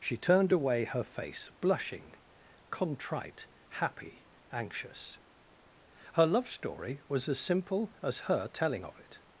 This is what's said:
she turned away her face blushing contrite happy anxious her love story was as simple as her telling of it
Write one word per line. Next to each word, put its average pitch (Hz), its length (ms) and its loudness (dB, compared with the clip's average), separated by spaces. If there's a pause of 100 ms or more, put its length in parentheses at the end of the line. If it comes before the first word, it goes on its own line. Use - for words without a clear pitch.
she - 160 -2
turned 185 340 6
away 135 320 4
her 123 200 -2
face - 480 -8 (100)
blushing 135 540 -2 (560)
contrite 147 760 -4 (220)
happy - 560 -6 (260)
anxious - 680 -8 (960)
her 165 100 8
love 202 240 2
story 104 580 -6
was 139 220 0
as 143 100 0
simple 190 640 0
as - 260 -4
her 113 220 2
telling 135 340 0
of 76 160 -12
it - 200 -20 (220)